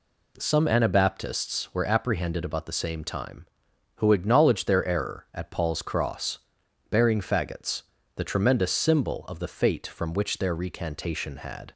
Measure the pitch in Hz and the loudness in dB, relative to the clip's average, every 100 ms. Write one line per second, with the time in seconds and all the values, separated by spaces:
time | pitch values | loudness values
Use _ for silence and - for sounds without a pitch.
0 | _ _ _ - - 151 156 117 113 95 | _ _ _ -10 0 2 4 4 4 6
1 | 95 - 64 - - - - 90 87 110 | 4 0 -8 -6 -6 -8 -6 -4 0 0
2 | - 92 87 82 80 80 78 - 85 80 | 0 -2 0 -2 -2 -4 -4 -6 -4 -4
3 | 76 78 - 50 - _ _ _ _ _ | -4 -6 -8 -12 -20 _ _ _ _ _
4 | 107 104 98 127 156 110 - 95 - 87 | 4 4 4 6 6 4 2 2 2 0
5 | 58 - _ - 85 - 82 80 - 87 | -2 -8 _ -10 -6 0 0 0 -2 -2
6 | 67 - - - _ _ _ _ _ 110 | -2 -4 -8 -8 _ _ _ _ _ 2
7 | 120 107 - 92 73 - - - _ _ | 2 2 0 -2 -2 -8 -8 -8 _ _
8 | _ - 85 98 107 127 92 - - 156 | _ -8 -2 2 4 4 2 0 2 2
9 | 85 67 - 85 85 - 117 80 - - | 2 -4 -6 -6 -8 0 0 0 -8 -6
10 | 82 85 101 - 95 82 90 - 82 76 | -2 -2 -2 -2 -2 -2 -4 -4 -8 -4
11 | 85 80 78 71 71 50 - | -4 -4 -6 -8 -10 -10 -14